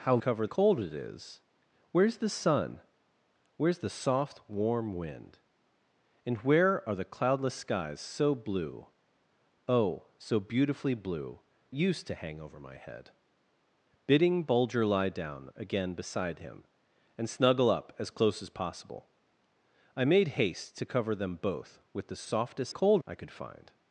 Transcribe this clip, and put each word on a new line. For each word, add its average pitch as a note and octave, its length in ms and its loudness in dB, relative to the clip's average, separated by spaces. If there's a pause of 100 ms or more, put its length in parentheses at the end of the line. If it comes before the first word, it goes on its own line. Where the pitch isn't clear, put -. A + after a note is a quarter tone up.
how B2+ 160 4
cover A2+ 280 2
cold F#3+ 360 4
it E2 140 -4
is! A1+ 480 -10 (500)
Where's G#3 260 4
the A3 100 -2
sun? G#2 540 0 (720)
Where's E3+ 220 0
the G2+ 120 -4
soft C#3 560 -2
warm A2 480 -2
wind, C2+ 440 -8 (880)
and A#2+ 120 0
where E3 480 4
are G#2+ 80 -2
the F#2 120 -4
cloudless C3 480 0
skies E2 440 -4
so - 360 0
blue, F#2 540 -4 (760)
oh G#2+ 420 2 (100)
so A2+ 220 0
beautifully C3+ 540 0
blue, E2 460 -6 (340)
used E3 340 -2
to F2+ 80 -6
hang D#2 240 -10
over D2 220 -14
my C2+ 160 -16
head?" A#1+ 320 -16 (960)
Bidding F3 380 4
Bulger A#2+ 420 4
lie G2 240 2
down D2 440 -8
again F#2+ 420 -4
beside F2+ 440 -6
him A#1+ 240 -16 (540)
and A2+ 100 -4
snuggle B2+ 420 4
up E2+ 280 0
as G#2+ 120 -6
close G#2+ 320 2
as F2+ 80 -12
possible, - 600 -10 (880)
I C3 80 2
made E3+ 340 4
haste - 380 -2
to B2 80 -6
cover A2 280 -2
them F#2 220 -4
both E2+ 460 -6 (100)
with G2+ 160 -6
the - 160 -12
softest A#2+ 480 -4
cold G3 380 2
I - 100 -10
could - 180 -14
find. - 400 -16 (180)